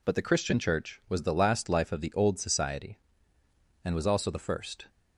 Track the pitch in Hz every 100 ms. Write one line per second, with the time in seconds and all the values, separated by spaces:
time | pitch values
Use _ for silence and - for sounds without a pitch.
0 | - 95 - 170 - 120 - 78 - -
1 | _ 92 90 80 101 113 - 85 82 80
2 | 80 - 104 95 - - 71 71 - 104
3 | _ _ _ _ _ _ _ _ 87 82
4 | 87 101 - 78 - 87 - - - _
5 | _